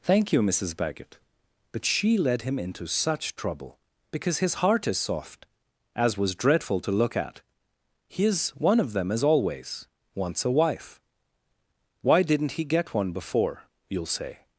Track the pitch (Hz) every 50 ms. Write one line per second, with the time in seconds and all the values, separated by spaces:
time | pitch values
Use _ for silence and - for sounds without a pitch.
0 | _ - 185 214 208 208 - 127 107 98 90 - 101 87 80 - 85 78 73 -
1 | - _ - - _ _ _ _ _ _ _ _ _ _ - 117 - - - -
2 | - 214 233 208 156 131 120 120 107 123 139 123 90 92 90 - 87 80 - -
3 | - 160 156 - - - - - - 95 80 69 69 64 - _ _ _ _ _
4 | _ _ - 151 - 180 160 - 185 175 - - - 190 220 220 - 127 95 -
5 | - - 92 76 - - - _ - _ _ _ _ _ _ _ _ _ _ 113
6 | 120 120 107 101 101 95 90 - - 131 156 165 - - 104 92 - - 98 104
7 | 117 117 - 101 78 - - - _ _ _ _ _ _ _ _ _ _ _ _
8 | _ _ - - 196 220 202 165 - - - 131 139 180 226 240 175 117 104 101
9 | 87 92 107 117 131 147 160 143 107 87 73 65 - - - - - _ _ _
10 | _ _ _ 98 95 90 92 - - 127 123 147 165 156 113 82 - - - _
11 | _ _ _ _ _ _ _ _ _ _ _ _ _ _ _ _ _ _ _ _
12 | - 123 151 180 185 151 156 143 151 139 - - 160 139 156 165 175 - - 110
13 | 101 92 85 90 - - - 120 104 80 71 - - _ _ _ _ _ 98 90
14 | 82 - - - 76 65 - - _ _ _